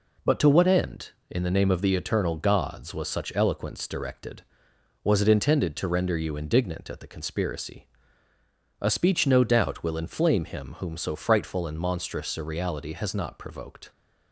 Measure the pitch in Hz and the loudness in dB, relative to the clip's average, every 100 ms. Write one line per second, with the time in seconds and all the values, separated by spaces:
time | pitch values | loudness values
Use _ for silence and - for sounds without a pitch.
0 | _ _ - 131 147 147 180 185 67 55 | _ _ -2 4 6 6 6 2 0 -8
1 | - _ _ 90 90 95 98 90 98 92 | -16 _ _ -2 2 4 4 4 2 0
2 | - 113 90 80 101 101 82 - - 80 | 0 0 2 0 2 2 0 -8 -10 -8
3 | 78 - - 101 107 78 80 57 - 73 | -4 -6 -4 0 0 0 -6 -8 -8 -6
4 | 65 - - - _ _ _ _ _ _ | -6 -8 -12 -14 _ _ _ _ _ _
5 | 101 101 104 107 139 151 87 - 90 87 | 2 4 6 4 4 2 2 -2 -2 0
6 | 90 85 80 73 76 120 107 78 - - | 0 0 -2 -4 2 2 2 -8 -10 -12
7 | - 87 - - 90 62 - - _ _ | -12 -12 -6 -4 -4 -4 -10 -14 _ _
8 | _ _ _ _ _ _ _ _ 107 - | _ _ _ _ _ _ _ _ -2 2
9 | 185 185 139 131 113 117 92 - 82 80 | 2 2 4 4 6 2 2 -2 -4 -2
10 | 85 - 165 104 80 80 67 - 85 80 | -6 0 2 2 0 -8 -10 -8 -6 -4
11 | - 78 - 110 - 92 85 80 90 90 | -6 -4 2 0 0 -4 -4 -2 -2 -2
12 | - 80 73 - 76 78 90 76 76 78 | -4 -6 -6 -6 -4 -4 -2 -4 -6 -6
13 | 104 104 82 - - 76 58 - - _ | -4 -4 -6 -8 -12 -10 -12 -14 -20 _
14 | _ _ _ | _ _ _